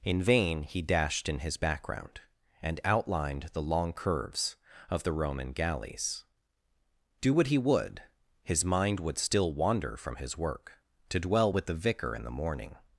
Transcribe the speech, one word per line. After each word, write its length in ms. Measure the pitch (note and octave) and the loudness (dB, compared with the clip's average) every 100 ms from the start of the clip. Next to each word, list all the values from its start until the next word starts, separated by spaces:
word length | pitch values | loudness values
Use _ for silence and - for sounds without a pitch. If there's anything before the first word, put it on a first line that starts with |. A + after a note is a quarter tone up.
In 200 | G2 F#2 | 2 2
vain 400 | F#2 B2 F2+ D#2+ | 6 4 4 -2
he 180 | D2+ F2+ | -2 -4
dashed 480 | D#2+ E2+ D#2 - - | 2 2 2 -2 -4
in 100 | D2 | -4
his 180 | D#2+ - | -4 -2
background 640 | D#2+ D2+ - - - - - _ _ _ | -2 -2 -6 -8 -10 -16 -20 _ _ _
and 160 | D#2+ D#2+ | -6 -2
outlined 680 | - G#2+ - F2 D2 C#2 D#2+ | 2 2 2 0 0 -4 -6
the 80 | D#2+ | -4
long 320 | D2+ E2 E2+ | 0 0 0
curves 600 | E2 F#2+ D#2 G1+ - - - _ - - | -2 -2 0 -2 -4 -4 -6 _ -20 -4
of 140 | F2 | -2
the 100 | F2+ | 0
Roman 380 | D#2 D2+ C#2 C2 | 0 0 -2 -6
galleys. 720 | C2+ E2 C#2+ - - - - _ _ _ _ _ _ _ _ _ _ | -2 -2 -2 -6 -8 -6 -8 _ _ _ _ _ _ _ _ _ _
Do 120 | C3 | 2
what 140 | D3+ C#3 | 4 4
he 100 | C#3+ | 2
would, 440 | B2+ B2 - G1+ - _ _ _ | 4 2 0 -10 -18 _ _ _
his 220 | - E2 | -2 0
mind 340 | F2+ F#2 G2+ G2+ | 2 2 2 2
would 200 | D#2+ C#2+ | -2 -2
still 340 | - G2+ F2 | 2 4 2
wander 420 | D2 E2+ A2+ - A1 | 2 2 2 -2 -6
from 180 | - | -8
his 220 | B1 C2+ - | -6 -8 -2
work 420 | D#2+ - - - _ _ _ | -2 -4 -12 -20 _ _ _
to 100 | F#2 | -2
dwell 340 | F2+ G#2+ A2 | 2 4 4
with 140 | F#2+ - | 2 0
the 80 | |
vicar 420 | D#2+ A2 A2 A#1+ A1+ | -2 -2 -2 -4 -6
in 80 | |
the 80 | A1+ | -6
morning. 440 | B1+ D#2+ D2 - - _ | -4 -2 -4 -8 -16 _